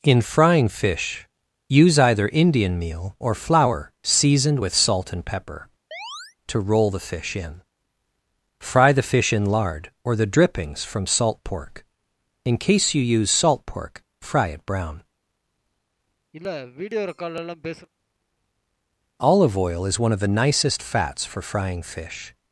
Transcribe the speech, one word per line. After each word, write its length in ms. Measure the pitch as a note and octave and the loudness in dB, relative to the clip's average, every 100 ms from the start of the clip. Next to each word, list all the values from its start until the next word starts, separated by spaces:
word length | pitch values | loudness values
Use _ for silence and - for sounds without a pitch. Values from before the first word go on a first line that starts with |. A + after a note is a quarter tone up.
In 180 | D3 B2 | 6 4
frying 460 | A2 - D#3+ E3+ A2 | 4 4 6 6 2
fish 600 | - G#2 E2 - - - _ _ _ _ | 0 -2 -2 -6 -10 -18 _ _ _ _
use 300 | C3+ F3 D3 | 6 6 6
either 280 | B2 G#2 G2+ | 4 4 2
Indian 500 | D#3 F3 C3+ F#2+ F2 | 4 4 4 0 -2
meal 360 | E2 E2+ F#2+ - | -4 -8 -10 -6
or 160 | A#2+ | -6
flour, 560 | G#2+ - E3 B2 E2 D2+ _ | -4 2 4 4 0 -10 _
seasoned 560 | - - C#3+ C#3+ C#3+ C#3+ | -2 2 4 4 2 0
with 160 | F#2+ | -2
salt 380 | - - F#2+ - | 0 0 0 -4
and 140 | F2+ | -10
pepper, 440 | - F#2+ - - - _ _ E5 A5 C6+ - _ - | -8 -10 -10 -16 -18 _ _ -16 -14 -16 -18 _ -6
to 120 | A#2 | -4
roll 300 | G2 G#2+ G#2+ | 0 2 2
the 160 | F#2+ - | -2 -8
fish 280 | F2+ - | -10 -8
in. 280 | G#2 E2 E2 _ _ _ _ _ _ _ _ _ _ | -10 -10 -16 _ _ _ _ _ _ _ _ _ _
Fry 320 | - B2+ C3 | 0 4 6
the 160 | C3+ - | 4 2
fish 240 | B2+ - | 0 2
in 140 | A2 G2+ | 0 0
lard 440 | G#2+ F#2+ D#2 - _ | 0 -2 -6 -14 _
or 120 | B2 A2 | -4 -2
the 100 | G#2+ | 0
drippings 580 | D3 F3 - D#2+ D2 | 4 2 0 -10 -10
from 220 | - G#2+ F#2 | -8 -6 -4
salt 360 | - A#2 - | 0 0 -2
pork. 420 | - F#2+ - - _ _ _ _ _ _ | -10 -10 -10 -20 _ _ _ _ _ _
In 140 | B2 A#2 | -2 0
case 360 | - G3+ - | 2 2 2
you 80 | D3+ | 0
use 280 | A#2+ A2+ G#2 | 2 2 2
salt 340 | - E3+ C3+ | 2 2 0
pork, 400 | - - - - _ _ | -4 -12 -12 -18 _ _
fry 280 | - D3 F#2+ | -4 -2 -2
it 180 | D2 - | -6 -6
brown. 360 | G2 E2 D2+ _ _ _ _ _ _ _ _ _ _ _ _ _ D#3 F#3+ D#3+ B2+ B2+ G3+ A3 F#3+ - E3+ E3 E3+ E3+ D#3+ D#3+ - _ _ _ _ _ _ _ _ _ _ _ _ _ | -6 -6 -10 _ _ _ _ _ _ _ _ _ _ _ _ _ -14 -10 -10 -12 -14 -8 -6 -6 -8 -8 -8 -10 -10 -12 -12 -18 _ _ _ _ _ _ _ _ _ _ _ _ _
Olive 340 | C3+ G3 D#3 | 2 4 4
oil 300 | G2 F2+ E2+ | 2 -2 -2
is 140 | F#2+ F#2 | -4 0
one 140 | A#2 | 0
of 80 | G#2 | 0
the 140 | G2 | 0
nicest 460 | G#2 C3+ - - - | 2 2 0 -2 -4
fats 460 | - A2+ D#2 - - | -4 -2 -2 -6 -10
for 160 | G2+ | -10
frying 400 | - G#2 F#2+ F2+ | -6 -4 -4 -6
fish. 500 | - - D#2+ - - _ _ | -8 -12 -12 -14 -18 _ _